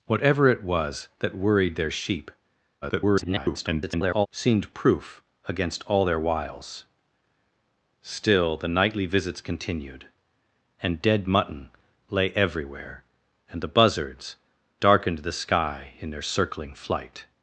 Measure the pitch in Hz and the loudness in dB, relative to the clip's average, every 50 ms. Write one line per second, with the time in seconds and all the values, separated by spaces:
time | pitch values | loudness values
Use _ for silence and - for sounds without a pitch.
0 | _ - 110 104 139 143 147 139 143 131 117 - 104 90 90 82 78 73 69 - | _ 0 0 4 4 4 4 6 6 4 4 2 -2 -2 0 0 0 -2 -6 -8
1 | - - _ _ - 95 - 95 92 107 104 98 92 87 80 87 80 76 - - | -14 -16 _ _ -6 -6 -4 -2 2 2 4 4 4 2 0 -2 -4 -4 -4 -6
2 | - - 101 78 - - _ _ _ _ _ _ _ _ _ _ - 71 - 90 | -4 -4 -4 -6 -6 -14 _ _ _ _ _ _ _ _ _ _ -6 -4 -4 0
3 | 95 104 101 95 - 90 92 87 - 87 71 - - - 82 78 - 85 - 85 | 2 2 2 2 2 0 -4 -2 -2 -2 -4 -2 -2 -2 -2 -2 -2 -2 -2 0
4 | 95 92 87 107 101 - - - - 127 113 101 92 - _ - - 139 95 73 | 0 2 2 0 0 -2 -4 0 2 2 2 2 0 -2 _ 2 2 2 2 2
5 | - - - - _ _ _ _ _ - 95 95 92 82 - - - - 104 98 | -2 -14 -20 -20 _ _ _ _ _ -8 -4 -2 -4 -4 -4 -8 -4 0 0 2
6 | 95 90 82 80 80 82 80 78 73 - - 73 - - - - - _ _ _ | 2 2 0 0 0 0 -2 -2 -4 -8 -10 -14 -14 -16 -16 -18 -18 _ _ _
7 | _ _ _ _ _ _ _ _ _ _ _ _ _ _ _ _ _ _ _ _ | _ _ _ _ _ _ _ _ _ _ _ _ _ _ _ _ _ _ _ _
8 | _ - - - - 107 104 92 87 82 78 78 - 85 85 90 95 107 107 104 | _ -14 -14 -2 2 4 4 6 4 2 0 -2 -2 0 2 2 2 2 2 -2
9 | 95 85 92 98 85 90 80 - _ - 87 80 - - 87 78 69 67 65 67 | -2 2 0 0 0 0 -8 -8 _ -8 -8 -6 -4 -6 -6 -6 -6 -10 -16 -18
10 | - - _ _ _ _ _ _ _ _ _ _ _ _ _ _ - 90 85 78 | -20 -20 _ _ _ _ _ _ _ _ _ _ _ _ _ _ -4 -4 -2 0
11 | - 110 107 104 90 95 95 101 - - 80 69 65 - _ _ _ _ _ _ | 2 2 2 2 2 2 2 2 2 0 -8 -12 -12 -16 _ _ _ _ _ _
12 | _ _ 104 95 95 95 - 107 101 87 - 82 71 69 69 - - 65 67 - | _ _ -2 -2 -2 0 2 2 0 2 0 -6 -6 -6 -12 -12 -14 -14 -16 -18
13 | _ _ _ _ _ _ _ _ _ _ - 85 - 78 - 117 113 104 87 87 | _ _ _ _ _ _ _ _ _ _ -8 -8 -8 0 4 6 6 6 4 0
14 | 73 67 69 71 - - - _ _ _ _ _ _ _ _ _ - 101 101 101 | -6 -6 -10 -14 -16 -18 -18 _ _ _ _ _ _ _ _ _ 6 6 6 6
15 | - 92 85 78 76 87 80 - - - 98 85 80 76 71 69 69 - - - | 4 -2 -4 -4 -6 -8 -6 -6 -2 0 0 0 0 -2 -6 -8 -14 -18 -16 -12
16 | - 78 76 73 71 - - - 92 - - - 76 71 71 - - - 87 71 | -10 -10 -8 -8 -8 -4 -2 -2 -2 -2 -2 -10 -12 -12 -14 -16 -4 -4 -4 -4
17 | - 64 _ - - _ _ _ | -4 -12 _ -20 -20 _ _ _